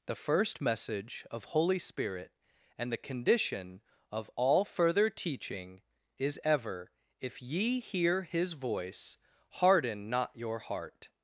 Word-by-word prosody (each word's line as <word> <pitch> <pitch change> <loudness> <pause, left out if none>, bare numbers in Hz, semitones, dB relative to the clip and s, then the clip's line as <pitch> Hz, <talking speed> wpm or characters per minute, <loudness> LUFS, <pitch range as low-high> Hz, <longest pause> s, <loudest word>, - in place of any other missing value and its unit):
The - - -3
first - - +2
message 115 0 0
of 115 -4 -8
Holy 170 +5 +2
Spirit, 95 - -2 0.4
and 120 +1 -4
the 115 - 0
condition 120 - +1 0.3
of 110 0 -6
all 130 +10 +5
further 200 +3 +3
teaching 95 - -5 0.4
is 140 +2 0
ever, 115 -13 0 0.3
If 130 0 -7
ye 210 - 0
hear 180 -3 +1
His 175 0 -1
voice, 120 - -2 0.3
harden 120 - +3
not 125 +1 0
your 115 -1 -5
heart. - - -8
125 Hz, 130 wpm, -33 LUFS, 110-175 Hz, 0.4 s, all